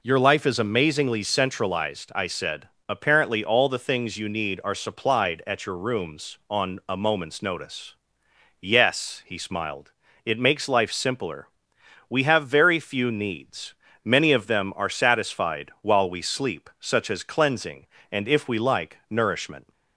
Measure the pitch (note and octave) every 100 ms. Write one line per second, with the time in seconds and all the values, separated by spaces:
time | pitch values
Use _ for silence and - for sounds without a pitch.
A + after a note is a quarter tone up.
0 | A2+ C3+ C3 D3+ D3 A#2+ G#2+ A2+ D#3 D3
1 | C3+ A2+ F#2+ - C3 - G#2 E2+ D2+ C#2+
2 | - G2 F2+ - F2 D2+ - _ - G2+
3 | - D3+ C3 A2 G2+ A#2 C3+ B2+ - B2
4 | A#2 G#2 G#2+ G#2+ G#2 F#2 G2+ G2 - -
5 | C3 B2+ F#2+ E2 - G2 - F2+ G#2+ A#2
6 | E2+ D2+ - - _ G#2 F#2 F#2 - F#2+
7 | G#2+ G#2 D#2+ - G2+ E2+ C#2+ - - _
8 | _ _ _ _ _ _ F#2 A#2+ G#2 -
9 | - - - F2 - F2+ D#2 C#2 - _
10 | _ _ - A2+ B2+ D3+ - B2 G#2+ -
11 | C3+ B2+ F2+ C#2+ - _ _ _ _ -
12 | _ B2+ C3+ D#3+ C#3 D3 F3 E3 - C3
13 | B2 A2 G#2 E2 C2 - - _ _ _
14 | G#2+ C3 D#3+ C3 G2+ G#2+ G2 - G2 -
15 | B2 A#2 G2 - F2 D2+ D2 _ G#2 G2+
16 | F#2+ F2+ - - C#3 D#2 - _ - A#2+
17 | - A2+ - - D3 A2+ F2 C#2 _ -
18 | _ G2+ G#2 D3 - A2+ B2 A2 E2 -
19 | _ A2 A2 E2 - C#2+ _ _ _